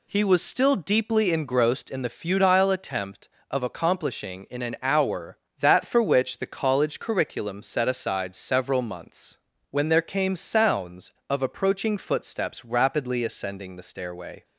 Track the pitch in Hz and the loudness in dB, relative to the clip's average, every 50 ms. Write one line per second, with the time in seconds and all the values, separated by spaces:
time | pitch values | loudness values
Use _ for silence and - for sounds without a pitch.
0 | _ _ - 202 208 196 185 170 - - - - 262 277 277 196 147 - 208 220 | _ _ 0 0 4 4 4 4 4 0 2 4 4 4 4 2 2 2 2 2
1 | 214 - 226 220 220 185 165 160 151 120 123 127 117 117 123 - - - - 131 | 2 2 2 2 4 4 2 0 0 2 2 4 4 4 2 0 -4 -8 -6 -4
2 | 127 120 - - - 165 185 196 196 185 185 185 190 196 190 185 - - 139 113 | -4 -6 -6 -6 -2 -2 2 4 4 4 6 4 4 2 0 -2 -4 -6 -4 -4
3 | 101 98 98 - - _ _ _ _ _ - 139 123 120 - - 165 165 185 180 | -4 -6 -10 -16 -20 _ _ _ _ _ -4 -2 -2 -4 -4 0 0 0 0 0
4 | 170 139 113 - - 95 92 92 98 _ 123 123 127 117 120 - 127 131 143 156 | -2 -4 -4 -4 -8 -8 -8 -10 -12 _ -8 -6 -4 -6 -6 -4 -2 0 2 2
5 | 143 113 98 90 85 85 92 _ _ _ _ _ - 143 160 185 - - - 233 | 2 2 -2 -4 -6 -10 -16 _ _ _ _ _ 4 4 4 4 2 2 2 2
6 | 226 175 143 127 127 - - _ - _ - - - 135 135 139 151 156 - - | 4 6 4 4 4 2 -4 _ -8 _ -8 -2 0 2 2 2 2 0 -2 -6
7 | - - 220 190 160 - - 120 104 104 95 101 98 - - 127 117 123 127 - | -4 -2 0 0 0 -2 -2 -6 -4 -4 -6 -6 -8 -4 -2 0 0 0 0 0
8 | - 113 98 95 92 95 92 - - - 131 131 123 131 135 127 123 110 95 87 | -2 -2 -2 -2 -2 -4 -6 -8 -2 0 0 0 2 2 0 0 0 -2 -6 -8
9 | 85 82 - - - - - _ _ _ _ _ _ _ - 143 147 156 160 165 | -10 -14 -14 -12 -12 -12 -14 _ _ _ _ _ _ _ -2 -2 2 4 2 2
10 | 160 - - 196 190 190 190 - - - - 220 226 202 131 101 90 87 90 90 | 2 0 -2 -2 0 0 0 -2 -2 0 2 2 2 2 2 0 -4 -8 -10 -12
11 | - - _ _ _ _ 143 135 175 170 - - 196 190 190 - - 220 208 196 | -14 -14 _ _ _ _ -2 -2 -2 -4 -2 0 0 0 0 0 0 -2 -2 -2
12 | - - 147 123 - - - - 98 90 - - - 117 117 120 127 135 - 151 | -2 -2 -2 -2 -2 -4 -4 -4 -6 -6 -6 -10 -8 -2 0 2 2 2 2 -2
13 | 127 123 123 123 117 110 - - - 98 101 95 98 92 92 90 90 - - 95 | -2 0 -2 -2 -2 -2 -2 -4 -6 -6 -6 -8 -10 -10 -12 -12 -12 -12 -10 -8
14 | 92 90 90 87 87 85 85 92 _ _ _ | -8 -8 -8 -10 -10 -12 -12 -14 _ _ _